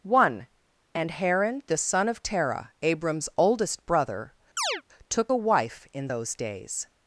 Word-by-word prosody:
One, 255 +6 +5 0.5
And 165 0 -1
Haran, 195 +8 +1
the 160 - +1
son 190 +6 +3
of 235 - -5
Terah, 180 -6 -2
Abram's 160 0 0
oldest 210 +3 +3
brother, - - 0 0.8
took 225 +2 +1
a 260 - +5
wife 215 - +1
in 135 0 -6
those 120 -4 -4
days. 100 -4 -6
180 Hz, 135 wpm, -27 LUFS, 155-220 Hz, 0.8 s, One